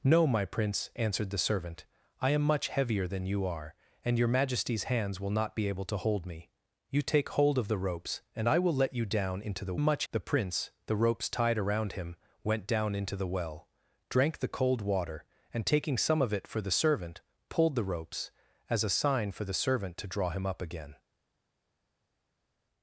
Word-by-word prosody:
"No, 165 Hz, +4 st, +7 dB
my 110 Hz, -8 st, +2 dB
prince," 105 Hz, +2 st, -1 dB
answered 110 Hz, -3 st, 0 dB
the 100 Hz, -, -4 dB
servant, 85 Hz, -2 st, 0 dB, 0.4 s
"I 130 Hz, -, +3 dB
am 150 Hz, 0 st, +3 dB
much 150 Hz, 0 st, +2 dB
heavier 115 Hz, -9 st, +1 dB
than 95 Hz, 0 st, -4 dB
you 100 Hz, 0 st, 0 dB
are, 80 Hz, -4 st, -5 dB, 0.3 s
and 120 Hz, 0 st, +2 dB
Your 120 Hz, 0 st, +4 dB
Majesty's 125 Hz, -4 st, +1 dB
hands 105 Hz, -7 st, -1 dB
will 100 Hz, 0 st, -3 dB
not 110 Hz, +1 st, 0 dB
be 110 Hz, -2 st, 0 dB
able 95 Hz, -1 st, -3 dB
to 105 Hz, +3 st, -2 dB
hold 105 Hz, -2 st, -1 dB
me. 85 Hz, -2 st, -10 dB, 0.4 s
You 145 Hz, +1 st, +2 dB
take 145 Hz, 0 st, +2 dB
hold 145 Hz, -1 st, +4 dB
of 115 Hz, -5 st, +1 dB
the 110 Hz, -, +1 dB
ropes, 90 Hz, -3 st, -3 dB
and 110 Hz, +1 st, -1 dB
I 165 Hz, +8 st, +5 dB
will 180 Hz, -3 st, +3 dB
let 135 Hz, -1 st, +2 dB
you 120 Hz, -2 st, 0 dB
down 100 Hz, -2 st, -1 dB
into 100 Hz, -2 st, -5 dB
the 90 Hz, -, -3 dB
much." 150 Hz, 0 st, +2 dB
The -, -, 0 dB
prince, 105 Hz, -11 st, 0 dB, 0.2 s
the 110 Hz, -, 0 dB
ropes 115 Hz, +1 st, +2 dB
tied 115 Hz, -1 st, +1 dB
around 105 Hz, 0 st, 0 dB
him, 85 Hz, -2 st, -7 dB, 0.3 s
went 110 Hz, -2 st, -1 dB
down 110 Hz, -2 st, +1 dB
into 100 Hz, 0 st, -3 dB
the 95 Hz, -1 st, -2 dB
well, 85 Hz, -4 st, -5 dB, 0.4 s
drank 135 Hz, +5 st, +3 dB
the -, -, -1 dB
cold 130 Hz, -3 st, +1 dB
water, 90 Hz, -6 st, -2 dB, 0.3 s
and 115 Hz, -2 st, -3 dB
taking 150 Hz, -3 st, +2 dB
some 155 Hz, +3 st, +4 dB
of 120 Hz, -5 st, +2 dB
it 100 Hz, -2 st, -2 dB
for 110 Hz, -, -4 dB
the 95 Hz, -1 st, -5 dB
servant, 90 Hz, -, +2 dB, 0.3 s
pulled 165 Hz, -2 st, +3 dB
the 120 Hz, -4 st, +1 dB
ropes, 85 Hz, -4 st, -4 dB, 0.4 s
as 115 Hz, -2 st, +2 dB
a 105 Hz, -, 0 dB
sign 120 Hz, -1 st, +2 dB
for 105 Hz, -, -6 dB
the 95 Hz, -, -5 dB
servant 100 Hz, -7 st, 0 dB
to 105 Hz, -, -6 dB
draw 95 Hz, -1 st, -1 dB
him 95 Hz, +3 st, -4 dB
up 95 Hz, -1 st, -3 dB
again. 80 Hz, -4 st, -8 dB
105 Hz, 200 wpm, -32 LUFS, 95-125 Hz, 0.4 s, No